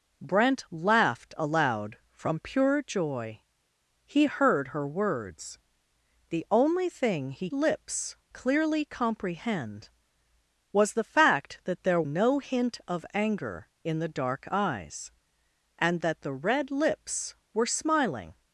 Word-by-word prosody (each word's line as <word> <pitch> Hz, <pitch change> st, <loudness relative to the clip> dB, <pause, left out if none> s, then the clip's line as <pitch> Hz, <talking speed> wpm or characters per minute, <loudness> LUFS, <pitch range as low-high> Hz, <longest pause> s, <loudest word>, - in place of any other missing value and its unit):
Brent 235 Hz, +8 st, +3 dB
laughed 210 Hz, +7 st, +3 dB
aloud 135 Hz, -9 st, 0 dB
from 160 Hz, 0 st, -4 dB
pure 270 Hz, -, +2 dB
joy. 130 Hz, -, -4 dB, 0.6 s
He 295 Hz, +1 st, +4 dB
heard 265 Hz, -, +3 dB
her 145 Hz, -1 st, -4 dB
words. 140 Hz, -, -4 dB, 0.7 s
The 165 Hz, -1 st, -4 dB
only 325 Hz, -, +4 dB
thing 200 Hz, -, -2 dB
he 180 Hz, +8 st, -7 dB
lips 295 Hz, +2 st, -1 dB, 0.2 s
clearly 305 Hz, +3 st, +1 dB
comprehend 190 Hz, -, -4 dB, 0.8 s
was 205 Hz, 0 st, +4 dB
the 225 Hz, -, 0 dB
fact 215 Hz, -, +4 dB
that 180 Hz, -1 st, -4 dB
there 180 Hz, -3 st, +3 dB
no 220 Hz, -, +2 dB
hint 245 Hz, -2 st, -2 dB
of 175 Hz, -3 st, -5 dB
anger 210 Hz, -1 st, -3 dB
in 160 Hz, -1 st, -2 dB
the 165 Hz, -, -2 dB
dark 135 Hz, -4 st, -4 dB
eyes, 170 Hz, -, -3 dB, 0.7 s
and 170 Hz, +1 st, +2 dB
that 160 Hz, -2 st, -1 dB
the 145 Hz, -4 st, -6 dB
red 250 Hz, -, 0 dB
lips 300 Hz, +2 st, -1 dB, 0.2 s
were 230 Hz, +3 st, +2 dB
smiling. 260 Hz, -, 0 dB
190 Hz, 120 wpm, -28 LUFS, -, 0.8 s, He